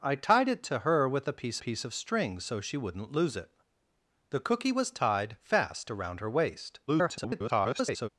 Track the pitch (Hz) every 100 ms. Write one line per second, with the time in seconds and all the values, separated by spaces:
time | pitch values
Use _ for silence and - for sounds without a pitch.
0 | 143 139 - 233 254 147 - 127 151 165
1 | 135 139 - - 120 - - 110 123 -
2 | - 226 139 90 - 110 - 147 107 87
3 | 110 147 170 110 80 _ _ _ _ _
4 | _ _ _ 139 - 240 262 254 254 -
5 | 120 104 110 113 - 208 120 - - 104
6 | 87 90 110 135 151 78 - - - 156
7 | 175 - 113 - 107 113 98 127 123 -
8 | 110